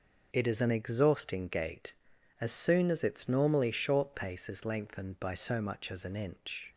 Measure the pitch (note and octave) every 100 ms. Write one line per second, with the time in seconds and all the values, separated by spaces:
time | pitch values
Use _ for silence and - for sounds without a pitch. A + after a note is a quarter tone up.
0 | _ _ _ B2 A#2+ A2 A#2+ A2+ G#2+ A#2
1 | D3 C#3+ - F#2 F2+ E2+ D#2+ - - _
2 | _ - _ _ A#2 - - F3 F3+ D#3+
3 | A2 - - C3 D3 D3+ A#2+ A2 - C#3
4 | C#3 - F#2+ F2+ - G2 A2 A2 G#2 -
5 | F#2+ F#2 F#2 F#2 - A#2 G2+ G2 - F#2
6 | F#2 G2+ G2 - - - -